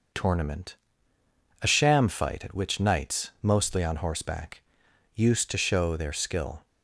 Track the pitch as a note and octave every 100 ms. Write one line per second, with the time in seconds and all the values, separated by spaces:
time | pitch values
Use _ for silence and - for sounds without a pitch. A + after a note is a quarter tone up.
0 | _ - G2 F2 D2 D2+ F2+ - _ _
1 | _ _ _ _ _ _ - - D3 D3
2 | A2+ - C#2 - - F#2+ F#2+ - G2 E2+
3 | C2+ - - _ G#2 G#2 - F#2 E2+ D#2+
4 | E2 - - E2 E2 - _ _ _ _
5 | _ - A#2 A#2 - A#2+ - F#2+ E2+ D#2+
6 | D2+ - - F2+ C#2+ - _ _